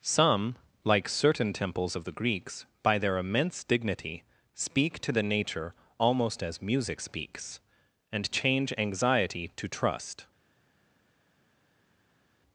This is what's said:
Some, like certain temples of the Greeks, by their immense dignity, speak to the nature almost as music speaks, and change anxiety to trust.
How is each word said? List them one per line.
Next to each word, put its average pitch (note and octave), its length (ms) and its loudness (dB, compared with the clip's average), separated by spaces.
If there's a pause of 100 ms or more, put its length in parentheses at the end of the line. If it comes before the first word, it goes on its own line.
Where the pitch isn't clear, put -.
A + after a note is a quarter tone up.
Some, B2 520 2 (280)
like G#2 240 4
certain B2+ 460 2
temples F2+ 420 -2
of E2+ 120 -6
the E2 100 -8
Greeks, G#2+ 480 -4 (180)
by G#2+ 160 4
their G2 200 2
immense A2 460 -2
dignity, G2+ 600 -2 (300)
speak - 460 0
to - 120 -4
the A2+ 100 2
nature G#2 520 -2 (240)
almost A#2+ 440 2
as E2+ 200 -4
music G#2+ 400 -2
speaks, - 640 -10 (500)
and G#2 200 -2
change C3+ 460 0
anxiety G#2 800 0
to G2 140 -8
trust. - 560 -4 (2250)